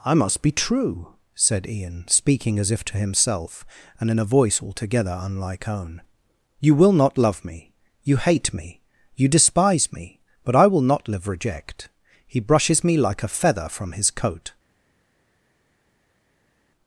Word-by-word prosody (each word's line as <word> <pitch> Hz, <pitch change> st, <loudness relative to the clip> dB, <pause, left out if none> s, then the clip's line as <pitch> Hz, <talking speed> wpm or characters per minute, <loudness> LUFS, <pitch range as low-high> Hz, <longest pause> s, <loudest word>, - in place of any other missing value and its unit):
"I 140 Hz, -, 0 dB
must 155 Hz, -, +1 dB
be 150 Hz, -, +1 dB
true!" 225 Hz, -, -3 dB, 0.2 s
said 95 Hz, -5 st, +2 dB
Ian, 90 Hz, -5 st, -11 dB
speaking 120 Hz, -7 st, +2 dB
as 100 Hz, +1 st, -1 dB
if 115 Hz, -, -3 dB
to 105 Hz, -, -6 dB
himself, 100 Hz, -2 st, -1 dB, 0.3 s
and 115 Hz, -, -3 dB
in 115 Hz, 0 st, 0 dB
a 110 Hz, -, -1 dB
voice 120 Hz, -1 st, +2 dB
altogether 100 Hz, -1 st, -4 dB
unlike 95 Hz, +1 st, -9 dB
own. 90 Hz, -6 st, -9 dB, 0.6 s
"You 150 Hz, +1 st, +5 dB
will 185 Hz, +7 st, +6 dB
not 140 Hz, -6 st, +2 dB
love 105 Hz, -9 st, 0 dB
me! 80 Hz, -2 st, -16 dB, 0.3 s
You 140 Hz, 0 st, +1 dB
hate 155 Hz, -7 st, 0 dB
me! 85 Hz, -4 st, -13 dB, 0.3 s
You 135 Hz, -, +2 dB
despise 170 Hz, +3 st, +4 dB
me! 85 Hz, +2 st, -16 dB, 0.2 s
But 125 Hz, -, -2 dB
I 180 Hz, -, +9 dB
will 185 Hz, -7 st, +1 dB
not 140 Hz, +2 st, 0 dB
live 100 Hz, -4 st, -7 dB
reject! 95 Hz, -4 st, -9 dB, 0.4 s
He 125 Hz, -, -5 dB
brushes 155 Hz, +7 st, +3 dB
me 170 Hz, -2 st, +2 dB
like 100 Hz, -8 st, -1 dB
a -, -, -3 dB
feather -, -, -1 dB
from 95 Hz, -4 st, -10 dB
his 100 Hz, +1 st, +2 dB
coat!" -, -, -7 dB
110 Hz, 155 wpm, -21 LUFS, 95-145 Hz, 0.6 s, I